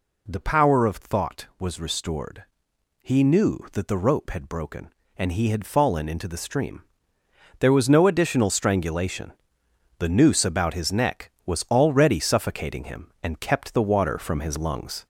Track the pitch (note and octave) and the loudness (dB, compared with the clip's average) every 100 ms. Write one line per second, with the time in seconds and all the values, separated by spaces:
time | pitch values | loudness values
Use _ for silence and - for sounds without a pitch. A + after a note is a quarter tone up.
0 | _ _ - F2+ - D#3 D3 C3+ A2+ - | _ _ -10 -6 0 4 4 6 2 -2
1 | - G#2 D#2+ - - _ F#2 D#2+ D#2+ - | -4 -2 -2 -8 -20 _ -8 -6 -6 -6
2 | F2+ D#2 - - - _ _ _ _ _ | -4 -6 -8 -14 -20 _ _ _ _ _
3 | - C3+ C#3 F3 G3 C2+ - - F#2+ G2 | 0 2 4 4 2 -2 -6 -6 -2 0
4 | G#2 D#3+ - E2+ C#2 E2 D#2 - - _ | 2 0 -2 -10 -8 -8 -6 -10 -16 _
5 | _ - F#2 F2 A2+ G#2+ G#2 D3 C#3+ E2 | _ -4 -4 0 0 -2 0 2 2 0
6 | D#2 E2 E2 E2 - C#3+ A2 - _ _ | -4 -6 -8 -10 -6 -6 -6 -10 _ _
7 | _ _ _ _ - - C3 C3+ A#2+ D3 | _ _ _ _ -20 0 4 4 6 6
8 | F#3+ E3+ E3 C3 G2+ - A2 F#2+ E2 E2 | 6 2 0 2 2 2 0 0 -2 -4
9 | F#2 - - _ _ _ _ _ _ _ | -6 -8 -14 _ _ _ _ _ _ _
10 | E2+ F#2+ D3+ - G2 E2+ E2+ E2+ E2 G2+ | 0 4 4 4 -2 -2 -2 -4 -4 -2
11 | B2 - - _ - E2+ - A#2+ D#3 C3 | -2 -4 -20 _ -6 -6 0 2 4 4
12 | D3+ F2+ - A#2 - - D#2 C2+ - A1+ | 4 2 0 0 -2 -6 -8 -8 -12 -14
13 | - _ E2+ D#2 - C#3+ - B2+ G#2 G2+ | -16 _ -8 -6 -4 -4 -2 -2 2 2
14 | E2+ A1+ - D#2+ D#2 D2+ D#2+ C2 - - | 0 -4 -4 -4 -4 -4 -4 -6 -8 -14